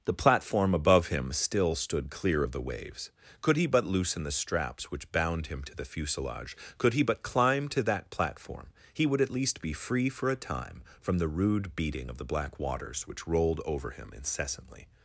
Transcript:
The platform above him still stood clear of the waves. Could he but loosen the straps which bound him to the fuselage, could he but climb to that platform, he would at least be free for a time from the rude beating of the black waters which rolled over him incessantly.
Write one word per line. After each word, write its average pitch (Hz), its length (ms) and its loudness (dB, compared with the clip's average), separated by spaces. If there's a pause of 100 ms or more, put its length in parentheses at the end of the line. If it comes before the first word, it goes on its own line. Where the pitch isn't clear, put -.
The 104 80 0
platform 101 600 4
above 87 360 6
him 65 220 -2
still 85 440 2
stood 73 340 -4
clear 78 340 0
of 64 100 0
the 65 80 -4
waves. 60 500 -8 (320)
Could 156 160 4
he 175 80 2
but 127 180 6
loosen 90 400 0
the 73 80 -4
straps - 580 -4
which - 220 -8
bound 82 360 0
him 67 160 -6
to - 100 -12
the 67 100 -8
fuselage, 67 720 -6 (220)
could 117 160 4
he 120 80 2
but 113 200 2
climb 135 460 2
to 139 140 0
that 101 260 -2
platform, - 600 -6 (240)
he 156 100 0
would 135 160 2
at 131 80 4
least 127 320 -2
be 78 140 -4
free 127 340 0
for 131 220 -2
a 131 100 -4
time - 420 -8 (200)
from 92 160 0
the 82 100 2
rude 98 480 0
beating 67 340 -4
of 62 120 -10
the 64 100 -8
black 76 300 -2
waters 65 480 -4
which - 200 -10
rolled 82 380 2
over 69 280 -4
him 52 220 -14
incessantly. - 720 -8 (200)